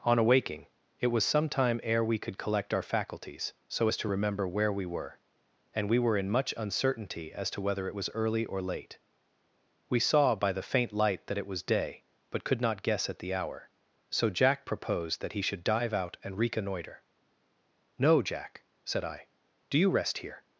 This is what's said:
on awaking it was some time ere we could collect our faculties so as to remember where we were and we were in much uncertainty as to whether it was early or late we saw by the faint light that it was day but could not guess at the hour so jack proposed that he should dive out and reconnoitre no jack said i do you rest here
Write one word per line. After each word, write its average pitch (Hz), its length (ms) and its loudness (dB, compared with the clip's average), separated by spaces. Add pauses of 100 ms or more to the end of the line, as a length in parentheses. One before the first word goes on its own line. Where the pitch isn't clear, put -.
on 117 140 4
awaking 117 480 4 (340)
it 123 80 2
was 117 160 2
some 156 240 2
time 123 360 2
ere 117 200 2
we 110 140 2
could 98 220 -6
collect 104 340 0
our 98 80 0
faculties - 720 -6 (140)
so - 200 0
as 110 120 2
to 110 120 -4
remember 101 400 0
where 104 240 0
we 98 140 -2
were 82 320 -6 (560)
and 104 160 -2
we 120 80 4
were 117 200 4
in 95 120 0
much 127 260 0
uncertainty 104 800 -2
as 98 160 -6
to - 120 -6
whether 95 260 0
it 90 80 -6
was 98 180 -4
early 113 320 0
or 95 160 -4
late 92 380 -6 (920)
we 123 120 2
saw 139 340 4
by 98 180 0
the 92 100 -2
faint 123 300 0
light 104 360 0
that 101 100 -2
it 98 80 -4
was 98 160 -6
day 90 420 0 (260)
but 107 140 -4
could 117 160 0
not 113 220 0
guess 107 260 0
at 95 120 -8
the 92 120 -4
hour 80 380 -6 (400)
so - 180 0
jack 131 380 2
proposed 90 560 -4
that 92 100 -6
he 101 80 -2
should 92 240 -4
dive 110 300 0
out 92 280 -4
and 98 140 -6
reconnoitre 98 680 -2 (960)
no 147 220 6
jack - 440 -6 (200)
said - 180 -2
i 80 260 -8 (420)
do 139 80 2
you 190 100 6
rest 113 300 2
here - 260 -12 (160)